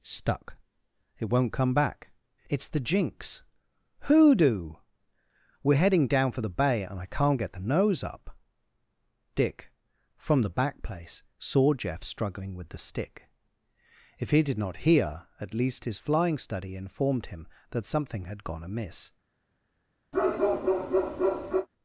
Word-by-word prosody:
"Stuck. -, -, -2 dB, 0.6 s
It 110 Hz, -, -4 dB
won't 125 Hz, -1 st, +2 dB
come 130 Hz, -1 st, +1 dB
back. 145 Hz, +2 st, 0 dB, 0.4 s
It's 140 Hz, -2 st, 0 dB
the 150 Hz, -, -2 dB
jinx! 175 Hz, +10 st, 0 dB, 0.6 s
Hoodoo! 165 Hz, -, +6 dB, 0.9 s
We're 145 Hz, 0 st, +5 dB
heading 175 Hz, -3 st, +5 dB
down 135 Hz, 0 st, +3 dB
for 125 Hz, -, -6 dB
the 110 Hz, -, -3 dB
bay 120 Hz, +3 st, +1 dB
and 95 Hz, 0 st, -9 dB
I 90 Hz, -, -8 dB
can't 145 Hz, +5 st, +1 dB
get 105 Hz, -7 st, -4 dB
the 95 Hz, -, -12 dB
nose 160 Hz, -, +2 dB
up!" -, -, -11 dB, 1.0 s
Dick, -, -, -2 dB, 0.5 s
from 150 Hz, -4 st, +2 dB
the 105 Hz, -, 0 dB
back 130 Hz, +6 st, -2 dB
place, 85 Hz, -6 st, -7 dB
saw 140 Hz, +2 st, +4 dB
Jeff 90 Hz, -, -5 dB
struggling 95 Hz, -3 st, -4 dB
with 90 Hz, -3 st, -12 dB
the -, -, -12 dB
stick. -, -, -3 dB, 0.9 s
If -, -, -5 dB
he 150 Hz, +1 st, +6 dB
did 135 Hz, -5 st, -2 dB
not 95 Hz, -, -5 dB
hear, 85 Hz, -, +3 dB
at 105 Hz, -, -10 dB
least 125 Hz, +2 st, 0 dB
his 110 Hz, -5 st, -3 dB
flying 155 Hz, +1 st, +1 dB
study 95 Hz, -6 st, -4 dB
informed 120 Hz, +6 st, -2 dB
him 85 Hz, -5 st, -14 dB, 0.2 s
that 120 Hz, -4 st, -3 dB
something 130 Hz, -11 st, -1 dB
had 105 Hz, +3 st, -11 dB
gone 80 Hz, 0 st, -8 dB
amiss. 100 Hz, +1 st, -4 dB
125 Hz, 135 wpm, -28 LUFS, 95-145 Hz, 1.0 s, Hoodoo